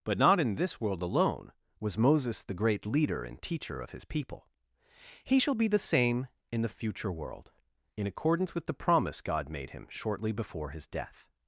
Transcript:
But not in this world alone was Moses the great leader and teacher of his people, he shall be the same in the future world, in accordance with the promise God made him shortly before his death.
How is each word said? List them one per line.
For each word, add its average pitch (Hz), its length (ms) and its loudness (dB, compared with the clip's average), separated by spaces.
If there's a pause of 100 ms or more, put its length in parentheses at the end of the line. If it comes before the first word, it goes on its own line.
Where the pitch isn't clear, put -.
But 101 140 -2
not 165 220 6
in 120 160 2
this 165 260 -4
world 98 200 -2
alone 92 500 0 (280)
was 101 180 -2
Moses 127 460 4
the - 100 -8
great 104 320 0
leader 104 380 0
and 60 180 -10
teacher 78 400 -6
of 60 100 -10
his - 140 -12
people, - 420 -8 (760)
he 262 160 4
shall 269 180 4
be 220 120 2
the 202 120 4
same 123 480 2 (240)
in 117 100 0
the 113 80 0
future 107 420 -4
world, 73 400 -8 (460)
in 101 100 -2
accordance 165 480 0
with 175 120 -4
the 156 60 -4
promise 135 480 2
God 76 280 -2
made 69 220 -6
him 53 180 -12
shortly 110 440 -4
before 82 380 -6
his 78 160 -10
death. - 420 -10 (180)